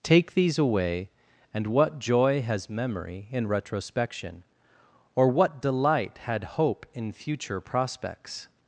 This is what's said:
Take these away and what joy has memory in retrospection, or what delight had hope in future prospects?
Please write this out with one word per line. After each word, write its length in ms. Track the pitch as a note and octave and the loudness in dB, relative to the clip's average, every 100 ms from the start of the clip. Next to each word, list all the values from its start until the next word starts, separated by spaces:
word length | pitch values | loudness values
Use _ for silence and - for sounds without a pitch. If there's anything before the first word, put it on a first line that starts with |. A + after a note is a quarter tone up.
Take 300 | - E3+ E3+ | 6 4 4
these 240 | - F3+ D3+ | 0 2 2
away 520 | C#3 G#2 F2+ F2 F#2+ _ _ _ _ | 2 2 2 -2 -6 _ _ _ _
and 140 | G#2+ G#2+ | -4 0
what 320 | A#2+ D#3 D#3 | 2 2 0
joy 420 | G#2+ A#2+ C3 C#3 | 0 4 4 2
has 280 | A#2 G#2 - | -2 -4 -4
memory 580 | A2 B2+ F#2+ F2 F#2 G#2 | -6 -4 -6 -8 -12 -8
in 180 | B2+ A2 | -6 0
retrospection, 960 | G#2 - G2+ - - A#2+ - F2 F2 - _ _ _ _ _ _ | -2 -2 -6 -4 -4 -4 -4 -12 -14 -20 _ _ _ _ _ _
or 140 | - C3 | 4 4
what 320 | C3 F#3 D3 | 6 2 2
delight 580 | C#3 C3 C#3+ D3+ F#2+ - | -2 2 2 2 -2 -6
had 200 | - A2 | -4 -4
hope 420 | G2 - D#3 G#2 - | -4 0 0 0 -8
in 180 | B2 A2 | -8 -8
future 480 | - - D3 - F#2+ | -6 -8 -6 -4 -6
prospects? 880 | - B2+ B2+ - F#2+ F2 - - - _ | -2 -2 -2 -6 -10 -10 -14 -16 -16 _